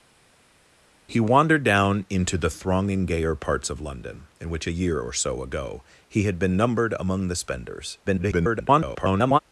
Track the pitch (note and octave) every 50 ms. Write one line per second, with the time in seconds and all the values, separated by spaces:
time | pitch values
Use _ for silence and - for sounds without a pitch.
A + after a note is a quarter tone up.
0 | _ _ _ _ _ _ _ _ _ _ _ _ _ _ _ _ _ _ _ _
1 | _ - - A#2 A2+ G#2+ B2 C#3 D#3 D#3+ D#3+ D3+ C3+ A2 G2+ G2+ G2 G2 G2 G#2
2 | F#2+ _ G2+ F#2 F2+ - - F2 E2 D#2+ - - - F#2 F#2 F#2 G2 G2+ G2 F#2+
3 | F#2 E2+ E2 E2 D#2+ D#2+ D#2+ D2 - - D2 - - - D2+ C#2+ D2+ D2 C2+ B1
4 | A#1+ A#1 - - C#2+ - _ _ E2 E2 E2+ E2 - F2 E2 E2+ F#2 F2 D#2+ C#2
5 | A#1 A#1+ A#1+ - - C#2+ B1+ B1 C2 C2 C2+ D2+ C2+ A1+ G1+ - - _ - _
6 | _ _ - A2 G2 G#2 F#2 E2+ G2 F#2 F#2 F#2+ A2+ B2 A#2 A2 A#2 A2 G2+ -
7 | F2+ F#2 F#2 G2 F#2+ F2+ F2 - - - C2+ B1 A#1 G1+ G1+ G1+ - - - _
8 | _ G2+ F#2+ F#2 F2 G#2 G2 F2 E2+ A#2 A2+ G#2 - - C#3 D#3 - C2 A1+ -
9 | - F#2+ F#2+ G2 A#2+ C3 C#3 D3+ _ _